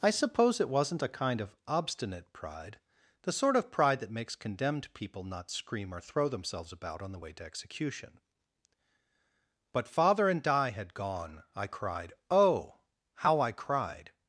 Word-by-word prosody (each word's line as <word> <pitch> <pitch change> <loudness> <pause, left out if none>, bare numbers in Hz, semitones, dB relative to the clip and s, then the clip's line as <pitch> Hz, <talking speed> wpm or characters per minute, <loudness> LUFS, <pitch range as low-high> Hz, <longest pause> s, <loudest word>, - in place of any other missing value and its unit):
I 205 - +8
suppose 235 +1 +4
it - - +2
wasn't 145 +3 +1
a - - +2
kind 130 -2 -1
of 105 -1 -8
obstinate 100 - -3
pride, 80 +1 -12 0.4
the 180 - -2
sort 275 +9 +3
of 245 - +3
pride 140 -3 +4
that - - -8
makes 115 0 -6
condemned 135 +7 -3
people 100 -3 -10
not 90 -1 -9
scream 100 -5 -5
or 85 - -9
throw 145 - 0
themselves 90 -9 -6
about 100 - -9
on 95 - -9
the 95 - -12
way 80 -2 -13
to - - -14
execution. - - -7 1.5
But - - -1
Father 195 +4 +5
and 170 -5 +1
Di 140 -1 +4
had 105 -7 -10
gone, 85 -6 -7
I - - -4
cried 85 +1 -6 0.2
oh, 195 +1 +5 0.4
how 155 -1 +5
I - - +2
cried! 140 -1 -3
125 Hz, 170 wpm, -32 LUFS, -, 1.5 s, I